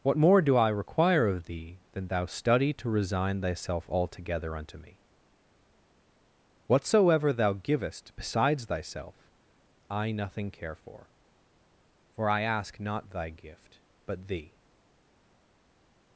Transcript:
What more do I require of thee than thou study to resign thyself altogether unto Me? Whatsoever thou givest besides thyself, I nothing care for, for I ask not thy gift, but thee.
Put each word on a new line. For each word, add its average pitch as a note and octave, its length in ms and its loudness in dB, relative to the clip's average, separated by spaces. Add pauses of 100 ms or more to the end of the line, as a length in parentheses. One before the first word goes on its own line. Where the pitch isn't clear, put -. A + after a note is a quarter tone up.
What C#3 140 2
more F3 260 6
do C#3 140 4
I A2+ 140 4
require C#3 580 2
of F#2 180 0
thee E2+ 360 -12 (100)
than F#2+ 160 -8
thou F2+ 180 -2
study B2+ 480 0
to B2 160 -6
resign G2 520 0
thyself F2+ 500 -4
altogether E2+ 640 -4
unto D#2+ 240 -10
Me? E2+ 220 -20 (1700)
Whatsoever D3+ 680 4
thou G#2+ 220 2
givest G2 600 -4
besides B2+ 520 0
thyself, - 640 -10 (580)
I G#2+ 220 -2
nothing G2+ 400 -6
care D#2+ 240 -10
for, - 340 -20 (1000)
for G#2+ 200 -2
I G#2 120 2
ask A2 360 -4
not G#2 320 -6
thy E2+ 200 -6
gift, - 520 -20 (220)
but F#2+ 220 -8
thee. F2 300 -10 (1600)